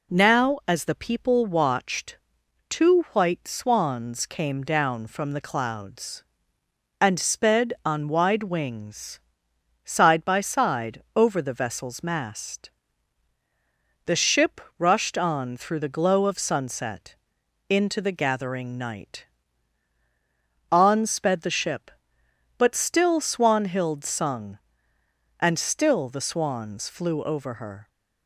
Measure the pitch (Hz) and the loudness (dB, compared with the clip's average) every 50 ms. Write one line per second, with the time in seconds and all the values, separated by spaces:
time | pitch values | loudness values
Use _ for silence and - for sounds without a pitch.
0 | _ _ 180 180 196 214 233 240 254 269 285 - _ - 175 160 - - 147 _ | _ _ 2 4 6 6 6 6 4 2 0 -2 _ -2 -2 0 0 -4 -4 _
1 | - - 233 233 _ 254 247 240 233 202 170 165 151 135 123 127 - - - - | -4 -6 -6 -2 _ 2 2 2 2 2 2 2 2 2 2 0 -4 -6 -8 -8
2 | - - - _ _ _ _ _ _ _ _ _ _ _ - - 320 349 359 359 | -8 -12 -20 _ _ _ _ _ _ _ _ _ _ _ -2 4 4 6 6 6
3 | 320 - - 214 180 170 180 _ _ - - - - 254 240 220 170 143 127 120 | 2 2 2 2 2 2 0 _ _ -12 -12 -6 0 2 2 4 4 0 -2 -4
4 | 117 120 120 - - _ - - 165 143 135 139 135 156 160 151 143 135 123 113 | -6 -8 -6 -8 -8 _ -6 -4 -4 -4 -4 -4 -4 -2 0 0 0 0 -2 -4
5 | 110 110 - - 156 143 143 147 - - - 147 127 117 113 107 101 98 117 - | -8 -10 -8 -6 -6 -4 -6 -6 -8 -6 -4 -4 -2 -2 -6 -8 -10 -14 -14 -14
6 | - - - - _ _ _ _ _ _ _ _ _ _ _ _ _ _ _ _ | -14 -14 -14 -16 _ _ _ _ _ _ _ _ _ _ _ _ _ _ _ _
7 | 196 196 180 160 - - - _ - 220 220 226 247 233 - _ _ 160 151 151 | 2 2 2 2 -2 -4 -2 _ 2 2 4 2 0 -2 -6 _ _ -4 -2 -2
8 | 147 147 151 165 175 190 214 220 214 185 175 165 147 127 117 110 104 104 104 - | -2 -2 0 2 2 2 0 -2 -4 -4 -4 -4 -4 -4 -6 -10 -12 -14 -16 -16
9 | - - - _ _ _ _ _ _ _ _ _ _ _ _ _ _ - - - | -16 -16 -16 _ _ _ _ _ _ _ _ _ _ _ _ _ _ -6 4 6
10 | 190 165 160 165 - - 185 202 196 - - 277 254 185 143 120 113 113 110 - | 8 8 8 4 2 0 0 0 -2 -2 0 0 2 2 0 -2 -4 -6 -8 -12
11 | _ _ _ 220 226 233 196 180 139 135 123 - 131 120 - - 135 123 120 - | _ _ _ 4 4 4 4 -2 -4 -4 -4 -2 -4 -4 -4 -8 -10 -10 -10 -8
12 | - 170 170 160 127 107 101 - - - - - - - _ _ _ _ _ _ | -6 -4 -4 -4 -6 -6 -10 -12 -12 -12 -14 -16 -16 -20 _ _ _ _ _ _
13 | _ _ _ _ _ _ _ _ _ _ _ _ _ _ _ _ _ _ _ _ | _ _ _ _ _ _ _ _ _ _ _ _ _ _ _ _ _ _ _ _
14 | _ - 170 - - - - - 294 - _ - - - _ _ 170 175 196 226 | _ -2 0 0 2 2 4 2 2 2 _ -12 -20 -20 _ _ 4 4 4 4
15 | - - - 190 180 170 156 139 127 123 123 120 - - 170 156 151 135 131 160 | 2 -4 -2 -2 -2 0 -2 -2 -4 -6 -10 -12 -8 -8 -6 -6 -6 -6 -2 0
16 | 165 185 190 196 196 202 196 - - - 147 143 131 120 - - 127 113 101 90 | 2 4 4 4 2 0 -2 -4 -4 -2 -2 -2 -2 -4 -8 -8 -8 -8 -8 -10
17 | _ - _ _ _ _ _ _ _ _ _ _ _ _ 196 202 202 196 - 214 | _ -20 _ _ _ _ _ _ _ _ _ _ _ _ 0 0 2 0 -2 -4
18 | 185 202 180 - 151 135 131 127 135 127 127 127 127 123 123 123 123 117 110 98 | -4 -4 -2 0 0 0 0 0 -4 -6 -6 -6 -6 -8 -8 -8 -8 -8 -8 -10
19 | - _ - - - _ _ _ _ _ _ _ _ _ _ _ _ _ _ _ | -12 _ -18 -20 -20 _ _ _ _ _ _ _ _ _ _ _ _ _ _ _
20 | _ _ _ _ _ _ _ _ _ _ _ _ _ _ 175 175 185 202 214 220 | _ _ _ _ _ _ _ _ _ _ _ _ _ _ 4 6 6 6 6 2
21 | 220 214 - - - 202 185 170 - 180 - - - 170 139 117 _ - _ _ | 0 -2 -4 -2 0 0 0 0 -2 -4 -4 -2 -4 -4 -6 -6 _ -18 _ _
22 | _ _ _ _ _ _ _ _ _ _ _ _ 247 240 - - - - - 330 | _ _ _ _ _ _ _ _ _ _ _ _ 2 2 2 0 -4 0 2 2
23 | 359 349 330 311 - - - - 233 226 220 214 208 185 170 196 175 160 156 143 | 4 4 2 2 0 -4 0 4 4 4 4 4 0 -2 -2 -2 0 -2 -2 -4
24 | 143 - - - 170 147 131 117 107 101 95 - _ _ _ _ _ _ _ _ | -6 -8 -4 -2 -2 -2 -2 -4 -8 -12 -14 -16 _ _ _ _ _ _ _ _
25 | _ _ _ _ _ _ _ _ - 170 170 156 - - - - 302 311 269 185 | _ _ _ _ _ _ _ _ 0 0 2 0 -4 -6 -2 0 2 2 2 2
26 | 135 120 131 139 - - - 170 160 147 131 117 110 107 101 98 - - - - | -2 -4 -6 -8 -8 -4 -4 -2 -2 -2 -4 -6 -8 -10 -10 -12 -12 -14 -10 -6
27 | 175 175 160 147 - - 156 143 - 135 117 - 117 104 98 101 107 _ _ _ | -4 -2 -2 -2 -4 -4 -6 -4 -6 -10 -10 -10 -12 -12 -12 -14 -18 _ _ _
28 | _ _ _ _ _ | _ _ _ _ _